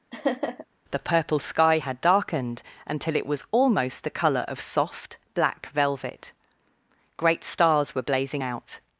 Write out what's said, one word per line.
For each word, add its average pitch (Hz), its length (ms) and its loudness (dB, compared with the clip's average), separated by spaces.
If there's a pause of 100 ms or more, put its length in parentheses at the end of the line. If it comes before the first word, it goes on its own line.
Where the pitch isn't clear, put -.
(920)
The 139 100 -2
purple 160 400 0
sky 160 380 2
had 135 220 -4
darkened 151 640 0 (240)
until 147 300 -4
it - 100 -2
was 147 260 -4
almost 214 520 2
the - 120 -6
color 139 320 2
of 135 120 -8
soft, - 580 -4 (160)
black - 400 -2
velvet. 143 580 -2 (840)
Great 165 260 2
stars 156 520 2
were 127 80 -2
blazing 135 420 -2
out. 123 400 -8 (180)